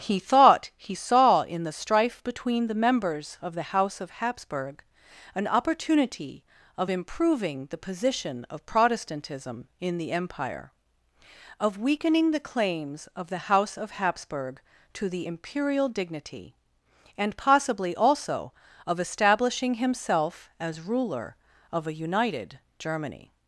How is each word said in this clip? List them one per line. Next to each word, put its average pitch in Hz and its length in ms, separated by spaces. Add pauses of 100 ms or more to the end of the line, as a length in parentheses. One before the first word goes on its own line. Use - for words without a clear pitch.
He 202 160
thought 262 580
he - 200
saw 240 480
in 170 200
the 160 80
strife 220 520
between 240 420
the 220 160
members 196 580
of 170 140
the 165 160
House 196 320
of 185 160
Habsburg 143 680 (520)
an 196 120
opportunity 247 960 (320)
of 185 160
improving 185 760
the 160 120
position 180 720
of - 160
Protestantism 147 1000 (140)
in 180 160
the 160 160
empire, 151 580 (880)
of 202 200
weakening 320 520
the 302 80
claims 165 760
of 180 120
the 180 220
House 202 260
of 208 140
Habsburg 139 680 (320)
to 202 160
the 175 180
imperial 277 640
dignity, 165 720 (580)
and 208 220
possibly 269 580
also 196 560 (360)
of 170 120
establishing 226 760
himself 214 720 (100)
as 165 200
ruler 180 560 (360)
of 160 140
a 156 80
united 165 640 (220)
Germany. 156 520 (160)